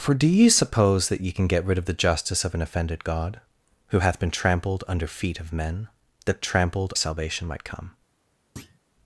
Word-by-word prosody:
For 145 - +2
do 135 - +2
ye 205 +9 +8
suppose 100 - +5
that - - -3
ye 95 -1 -4
can 95 +1 -1
get 90 -1 +1
rid 95 0 0
of 90 - -3
the 95 - -3
justice 85 -1 +1
of - - -5
an 85 - -3
offended 85 0 -5
God, 80 +5 -5 0.5
who 100 - +2
hath 90 -1 +1
been 90 -3 -3
trampled 90 +3 0
under 90 -2 -3
feet 90 +3 -6
of 80 -1 -13
men, 85 +7 -6 0.4
that - - -2
trampled 90 +2 0
salvation 80 +2 -2
might 70 - -10
come? - - -13
90 Hz, 190 wpm, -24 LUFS, 85-95 Hz, 0.5 s, ye